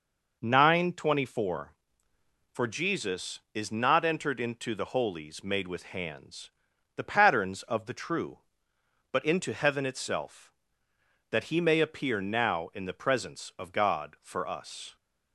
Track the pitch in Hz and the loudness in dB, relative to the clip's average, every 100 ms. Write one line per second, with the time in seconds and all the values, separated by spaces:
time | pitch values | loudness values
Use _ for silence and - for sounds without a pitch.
0 | _ _ _ _ 117 131 151 170 180 175 | _ _ _ _ 4 8 8 6 2 0
1 | 156 147 131 - 98 78 71 _ _ _ | 0 2 0 -2 -2 -2 -8 _ _ _
2 | _ _ _ _ _ - 120 107 180 180 | _ _ _ _ _ -4 -4 -2 -2 -2
3 | 101 92 - - _ 107 104 110 127 160 | -2 -4 -6 -12 _ -6 -4 0 4 4
4 | 160 156 151 123 120 117 - 87 92 131 | 2 -2 -4 -2 -4 -4 -6 -4 -2 0
5 | 117 82 76 - 98 98 90 87 - 95 | -2 -4 -12 -12 -4 -2 -2 -8 -8 -8
6 | 87 69 - - - _ _ _ _ - | -8 -10 -16 -18 -18 _ _ _ _ -12
7 | - 208 208 131 95 95 - 117 107 - | -2 6 8 6 0 -6 -4 -4 -4 -10
8 | - 165 76 - _ _ _ _ _ _ | -6 -4 -6 -10 _ _ _ _ _ _
9 | _ 131 151 180 - 104 147 139 131 - | _ 0 2 0 -2 2 2 2 -4 -6
10 | - 90 73 - - _ _ _ _ _ | -4 -4 -4 -14 -20 _ _ _ _ _
11 | _ _ _ 110 - 165 170 160 156 - | _ _ _ -2 0 0 4 4 2 0
12 | 139 107 95 113 117 85 82 104 92 - | -2 -2 0 0 2 0 -4 -8 -8 -4
13 | 135 131 90 69 - - 95 104 104 80 | 0 0 -2 -12 -16 -12 -6 0 2 0
14 | 76 _ - 92 87 80 - - - - | -6 _ -8 -6 -4 -8 -10 -16 -16 -20
15 | _ _ _ | _ _ _